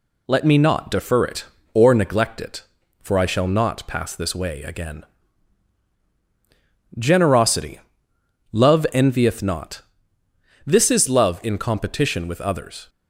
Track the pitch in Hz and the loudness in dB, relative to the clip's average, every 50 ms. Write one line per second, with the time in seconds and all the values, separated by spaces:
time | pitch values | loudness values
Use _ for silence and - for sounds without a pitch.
0 | _ _ _ _ _ - 127 - - 151 147 143 147 156 113 - - - - 98 | _ _ _ _ _ -2 -2 2 4 4 4 6 4 4 2 -2 -4 -4 -6 -4
1 | - - 123 123 92 - - - - - _ _ _ _ _ 110 113 127 123 113 | -2 0 0 0 0 -2 -6 -14 -14 -14 _ _ _ _ _ 6 6 6 6 4
2 | 98 - 92 104 113 - - - - - - - _ _ _ _ _ _ _ _ | 2 0 0 -2 -2 -2 -4 -14 -14 -12 -14 -18 _ _ _ _ _ _ _ _
3 | _ - 101 92 92 90 - 98 92 92 95 107 117 104 - - - - - 82 | _ -2 0 0 0 0 -2 -2 -2 0 0 0 0 -2 -4 -8 -12 -10 -8 -8
4 | 85 - - - 85 - - 90 92 87 76 71 71 - 85 - 85 80 76 78 | -8 -10 -10 -8 -8 -8 -6 -6 -6 -6 -8 -10 -12 -12 -10 -10 -10 -10 -10 -14
5 | - _ _ _ _ _ _ _ _ _ _ _ _ _ _ _ _ _ _ _ | -16 _ _ _ _ _ _ _ _ _ _ _ _ _ _ _ _ _ _ _
6 | _ _ _ _ _ _ _ _ _ _ _ _ _ _ _ _ _ _ - 120 | _ _ _ _ _ _ _ _ _ _ _ _ _ _ _ _ _ _ -12 -6
7 | 113 131 175 185 175 151 131 120 113 - - - 78 73 - - _ _ _ _ | 0 2 4 4 6 6 6 4 4 2 0 -4 -6 -8 -14 -18 _ _ _ _
8 | _ _ _ _ _ _ _ _ _ _ - 107 123 143 160 165 156 - - 131 | _ _ _ _ _ _ _ _ _ _ 0 2 4 4 4 4 0 0 0 2
9 | 131 135 123 127 120 113 - - 101 95 87 78 73 - - - _ _ _ _ | 2 2 2 2 0 0 0 -2 -6 -6 -6 -6 -10 -14 -18 -20 _ _ _ _
10 | _ _ _ _ _ _ _ _ _ _ _ _ - 139 160 233 - - 254 208 | _ _ _ _ _ _ _ _ _ _ _ _ -4 2 2 2 2 2 0 0
11 | - 131 127 127 113 92 87 - - 117 107 95 - 120 110 101 - 98 - - | 0 2 2 2 2 2 0 -4 -6 -6 -6 -4 -4 -4 -4 -4 -4 -6 -2 -2
12 | 147 - - - 85 87 82 - - 98 95 - - - - - - _ _ _ | -2 -2 -2 -6 -6 -8 -10 -6 -6 -6 -6 -6 -10 -14 -18 -20 -20 _ _ _
13 | _ | _